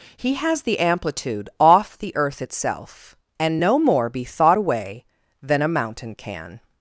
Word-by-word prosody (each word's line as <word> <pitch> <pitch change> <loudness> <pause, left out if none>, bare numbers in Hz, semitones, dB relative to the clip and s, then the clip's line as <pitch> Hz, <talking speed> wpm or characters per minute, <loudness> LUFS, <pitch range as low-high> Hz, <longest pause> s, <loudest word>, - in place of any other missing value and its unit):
He 260 +2 -2
has 320 +1 -2
the 225 -4 -2
amplitude 155 - -2
off 175 +7 +6
the 205 -4 -10
Earth 145 -2 -2
itself, 130 - -7 0.2
and 160 0 -1
no 205 - +3
more 255 - +2
be 125 +1 -8
thought 165 - +3
away 115 - -4 0.4
than 145 +1 0
a 150 - +1
mountain 115 -7 -5
can. - - -13
155 Hz, 160 wpm, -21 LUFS, 125-195 Hz, 0.4 s, off